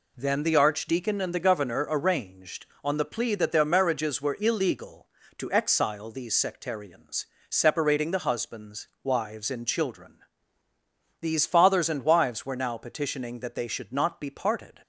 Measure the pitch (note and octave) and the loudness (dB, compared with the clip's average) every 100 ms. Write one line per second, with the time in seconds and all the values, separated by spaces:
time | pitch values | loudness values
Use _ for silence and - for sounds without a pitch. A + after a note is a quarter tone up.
0 | _ - C3+ C#3 D#3 D#3 D3 D3+ - E3+ | _ -6 -2 0 2 6 6 2 -2 0
1 | F3 G#3 F#3 E3+ F3+ E3+ C3 A#2+ D3 D3+ | 0 -2 -2 2 4 4 2 -2 0 0
2 | E3+ E3 F#2+ F#2+ F#2 - - _ C#3+ D3+ | 2 0 -4 -16 -16 -16 -16 _ -4 -2
3 | D3 - A#3+ G3 E3+ D#3+ D3+ F3 F#3 D3+ | -2 -2 -2 0 2 2 4 4 2 0
4 | D3+ C3+ C#3+ - G#3+ A3 F#3+ C3 G2 E2 | -2 -2 -4 0 0 2 0 0 -6 -14
5 | _ _ - - B2+ G#3 - - A2+ G#2 | _ _ -20 -10 0 0 0 0 0 -2
6 | A2 A#2 A#2+ - B2 - C3 A2 G2+ F2 | -8 -8 -4 -2 -2 -6 -8 -8 -10 -18
7 | - - - _ _ - D#3 E3 D3+ D3 | -10 -10 -10 _ _ 2 2 4 2 2
8 | D#3 F3+ D3+ A#2+ - A2 G#2+ G#2 - _ | 0 -2 -2 -4 -6 -12 -12 -16 -16 _
9 | C3+ B2 G#2+ A2 G#2+ B2 A#2 - C#3+ A2 | -2 -2 -2 -8 -8 -6 -4 -2 -2 -4
10 | F2+ - _ _ _ _ _ _ _ _ | -20 -20 _ _ _ _ _ _ _ _
11 | _ _ E3 D#3+ - F3 F#3 F#3 D#3+ D3 | _ _ -2 -2 4 6 8 6 0 0
12 | B2 E3+ C3+ A2+ - B2+ B2+ A#2 A#2+ - | 4 4 4 -2 -6 -4 -4 -4 -10 -6
13 | C#3+ C3+ A#2+ A#2+ A#2+ B2 A#2+ - G#2 C3 | -4 -4 -8 -6 -6 -6 -6 -6 -4 -2
14 | E3 - C#3+ - G3+ A3+ G2 - | -2 -2 -10 -4 -2 -2 -8 -20